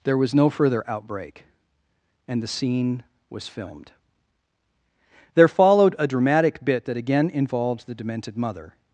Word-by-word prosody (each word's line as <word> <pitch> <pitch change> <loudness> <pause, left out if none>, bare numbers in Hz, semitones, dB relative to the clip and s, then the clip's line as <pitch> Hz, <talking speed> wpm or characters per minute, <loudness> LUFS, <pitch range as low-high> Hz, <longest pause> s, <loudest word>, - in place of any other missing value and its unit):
There 135 -1 0
was 135 +1 -1
no 145 +1 +5
further 135 -7 0
outbreak 105 -2 -10 0.8
and 120 -2 -4
the 115 - -9
scene 125 +1 -3 0.3
was - - -12
filmed. - - -15 1.4
There 165 0 +9
followed 195 +3 +5
a 150 -1 -1
dramatic 140 +4 +1
bit 130 -4 -2
that 120 -2 -6
again 140 +7 0
involved 125 -4 -4
the 120 - -12
demented 115 0 -10
mother. 115 -6 -8
125 Hz, 140 wpm, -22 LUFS, 120-145 Hz, 1.4 s, There